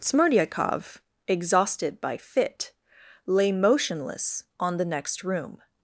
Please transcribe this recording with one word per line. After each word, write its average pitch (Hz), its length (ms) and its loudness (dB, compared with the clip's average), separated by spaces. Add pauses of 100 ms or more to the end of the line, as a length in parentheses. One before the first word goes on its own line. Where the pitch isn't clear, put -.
Smerdyakov, - 960 2 (300)
exhausted 180 720 0
by 131 160 -6
fit, - 540 -4 (560)
lay 196 240 4
motionless 190 960 0 (120)
on 180 200 -2
the 180 80 0
next 156 380 -6
room. 180 340 -6 (260)